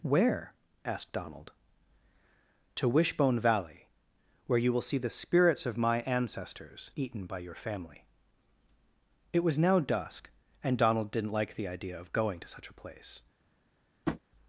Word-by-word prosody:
"Where?" - - +3 0.3
asked - - -5
Donald. - - -8 1.2
"To - - +1
Wishbone 140 -2 +4
Valley, 105 -9 +1 0.6
where 120 - +4
you 125 +1 +3
will 125 - +2
see 140 - -1
the 120 -2 -2
spirits 175 +4 +4
of 120 -2 -3
my 115 0 +3
ancestors 125 -2 -3
eaten 120 -8 -5
by 90 0 -7
your 90 -1 -11
family." 90 -10 -8 1.3
It 170 - +5
was 165 -4 +2
now 185 +3 +6
dusk, 145 - -2 0.3
and 125 -2 +2
Donald 110 -2 +3
didn't 110 -2 -2
like 110 -1 -1
the 105 - -4
idea 90 0 -7
of 90 0 -16
going 105 -6 0
to - - -13
such - - -9
a - - -21
place. - - -9
115 Hz, 145 wpm, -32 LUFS, 105-130 Hz, 1.3 s, now